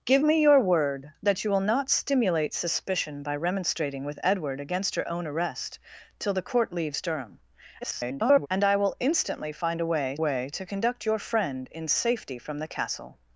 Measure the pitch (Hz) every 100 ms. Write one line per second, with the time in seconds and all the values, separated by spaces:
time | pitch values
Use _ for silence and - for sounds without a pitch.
0 | - 269 302 320 302 285 196 170 143 139
1 | 147 _ 202 196 214 196 196 247 262 -
2 | - 277 208 165 151 - 170 - - 185
3 | - 143 143 147 170 196 175 - 147 135
4 | 143 147 175 196 151 135 143 180 196 175
5 | - 175 170 147 170 131 - - - -
6 | - _ 208 185 - 247 220 175 156 143
7 | - 156 117 - _ _ - - - -
8 | 123 139 240 285 143 190 196 202 202 -
9 | 269 - - 170 151 151 170 165 165 160
10 | 131 151 156 131 131 - 185 196 226 240
11 | 214 214 - 226 165 131 131 165 165 -
12 | 233 247 - 123 - 147 156 - 120 -
13 | 123 - _